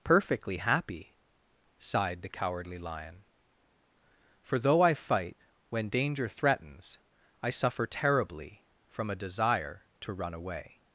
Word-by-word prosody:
"Perfectly - - +4
happy," - - 0 0.6
sighed 90 -3 0
the 95 - -9
Cowardly 90 0 -5
Lion, 85 +2 -10 1.2
"for 130 - -1
though 145 +8 +6
I 175 -2 +8
fight 140 - -1 0.3
when 110 -2 -2
danger 135 +1 +1
threatens, 95 - 0 0.4
I 120 - 0
suffer 125 -2 +2
terribly 110 - 0 0.2
from 110 -2 -5
a 100 - -2
desire 95 -1 0 0.2
to - - -6
run 85 -1 -6
away." 90 +2 -9
100 Hz, 120 wpm, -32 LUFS, 90-130 Hz, 1.2 s, I